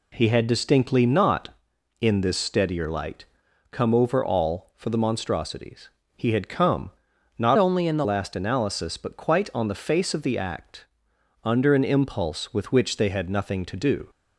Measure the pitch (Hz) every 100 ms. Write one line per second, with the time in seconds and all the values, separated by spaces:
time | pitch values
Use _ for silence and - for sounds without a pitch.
0 | _ - 113 117 117 117 - 139 123 131
1 | 120 151 185 85 - _ _ _ _ _
2 | 113 101 92 82 - 107 92 85 78 80
3 | 76 - - _ _ _ _ - 117 117
4 | 123 131 - 92 80 87 _ _ 123 113
5 | 110 110 - 92 78 - - - - _
6 | _ _ 120 107 95 - 180 87 - _
7 | _ _ _ - 117 139 185 180 170 156
8 | 135 101 95 95 98 127 104 - 82 -
9 | - - - 165 208 117 110 95 - 160
10 | 190 165 143 104 95 82 _ - _ _
11 | _ _ _ _ 110 117 143 139 113 139
12 | 139 - 82 - - 104 - 127 110 -
13 | 104 95 90 101 - 95 90 95 143 98
14 | - _ _